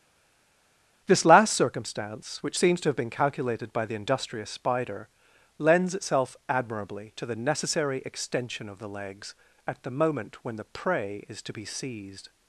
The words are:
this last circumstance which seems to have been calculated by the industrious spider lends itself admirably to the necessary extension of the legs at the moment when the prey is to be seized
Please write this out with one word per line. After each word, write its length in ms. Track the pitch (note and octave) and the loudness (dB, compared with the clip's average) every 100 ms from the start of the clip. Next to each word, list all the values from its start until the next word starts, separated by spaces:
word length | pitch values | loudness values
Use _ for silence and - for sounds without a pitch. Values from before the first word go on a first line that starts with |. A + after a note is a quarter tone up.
| _ _ _ _ _ _ _ _ _ _ - | _ _ _ _ _ _ _ _ _ _ 4
this 200 | F3+ E3 | 6 10
last 260 | F3 A3 | 10 10
circumstance 880 | - C#3 C#3 G#2+ - G#2 A2 - - | 2 0 0 -6 -8 -8 -10 -12 -8
which 180 | - | -6
seems 240 | - F3+ F3 | 2 4 4
to 80 | D#3+ | 0
have 60 | |
been 140 | B2+ A#2 | 0 -4
calculated 640 | - C#3+ D3 B2 A2+ A#2 | 0 0 2 -4 -4 -4
by 140 | A#2+ A2 | -4 -2
the 80 | |
industrious 560 | A2 G2+ C3 - A#2 G#2 | -4 0 -2 -2 -8 -10
spider 580 | - C3 B2 A#2 G2+ A2 _ _ _ _ - | -4 -2 0 -2 -8 -12 _ _ _ _ 0
lends 380 | D3+ F3 F#3 F#3+ | 4 6 4 -4
itself 400 | - C#3+ B2+ - - | 0 0 0 -6 -2
admirably 640 | C3 A#2 A2 G2 G2+ G#2+ - | -2 0 -6 -6 -10 -12 -10
to 100 | B2+ | -6
the 120 | A2 | -2
necessary 640 | B2+ D3+ D#3 F3 C#3+ C3+ | -2 -2 -2 0 0 -2
extension 640 | B2+ - - C#3+ B2 - G#2+ | -6 -10 -4 -4 -4 -10 -10
of 120 | F#2+ | -10
the 100 | G#2 | -10
legs 440 | G2+ G2 G2 - - _ _ - | -8 -10 -10 -16 -18 _ _ -10
at 180 | C3+ | -8
the 80 | C3 | -8
moment 520 | C3 D#3+ C#3+ A#2+ - | 0 0 0 -8 -10
when 140 | C3 G#2+ | -10 -8
the 80 | - | -12
prey 580 | - F#3 E3+ G2+ G2+ - | -6 -2 -2 -2 -8 -12
is 120 | G#2+ | -14
to 100 | - | -12
be 100 | A2+ | -12
seized 680 | G2+ - C#3 A2+ G2 F#2+ - _ | -10 -10 -8 -10 -12 -16 -20 _